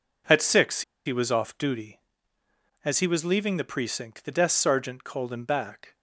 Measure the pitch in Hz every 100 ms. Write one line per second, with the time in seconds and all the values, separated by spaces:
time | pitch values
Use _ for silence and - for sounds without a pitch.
0 | _ _ - 151 - 208 127 - - _
1 | - 123 117 120 110 - 143 120 107 -
2 | _ _ _ _ _ _ _ _ 147 135
3 | 185 170 170 196 208 180 135 - 117 -
4 | 117 - - 139 170 - 151 135 123 127
5 | - 143 123 120 120 143 104 104 - _